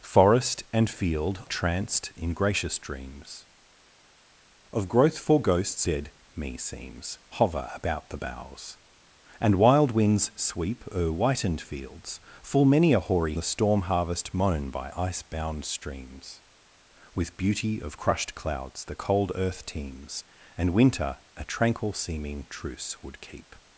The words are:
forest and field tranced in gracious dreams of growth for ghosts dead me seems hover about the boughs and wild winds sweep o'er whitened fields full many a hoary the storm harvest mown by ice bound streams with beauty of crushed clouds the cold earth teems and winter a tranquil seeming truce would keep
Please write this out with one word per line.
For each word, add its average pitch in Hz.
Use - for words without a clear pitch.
forest 107
and 113
field 82
tranced -
in 82
gracious 98
dreams 69
of 98
growth 135
for 151
ghosts -
dead 73
me 69
seems -
hover 82
about 78
the -
boughs 62
and 104
wild 127
winds 104
sweep -
o'er 85
whitened 90
fields -
full 139
many 147
a 101
hoary 82
the 82
storm 104
harvest 87
mown 87
by 65
ice 90
bound 80
streams 67
with -
beauty 104
of 76
crushed -
clouds 67
the 76
cold 101
earth 92
teems 69
and 87
winter 101
a -
tranquil 113
seeming 73
truce -
would 67
keep -